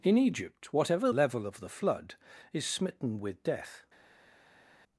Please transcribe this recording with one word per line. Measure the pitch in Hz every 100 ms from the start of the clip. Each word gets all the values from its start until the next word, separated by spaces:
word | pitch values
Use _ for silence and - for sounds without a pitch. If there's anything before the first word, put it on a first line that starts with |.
In | 180 226
Egypt, | 262 113 92 _ -
whatever | 143 147 175 254
level | 143 143 120 104
of | -
the | 90
flood | - 190 95 - - - - -
is | 160 -
smitten | - 185 - 127 107
with | 101 92
death. | - 143 - - _ _ _ _ _ _ _ _ _ _ _